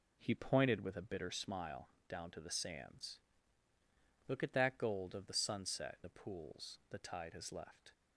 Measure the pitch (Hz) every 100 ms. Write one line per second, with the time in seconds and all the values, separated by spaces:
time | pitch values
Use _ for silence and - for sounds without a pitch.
0 | _ _ - 113 - 135 135 104 101 95
1 | 92 95 90 - - 95 82 65 65 _
2 | _ 90 85 87 80 - 98 76 50 -
3 | - - _ _ _ _ _ _ _ _
4 | _ _ - 135 147 135 131 - 117 98
5 | 92 101 95 - - 104 95 - 67 -
6 | - - - 90 73 - - - _ 101
7 | - 90 82 87 - 87 80 - - _
8 | _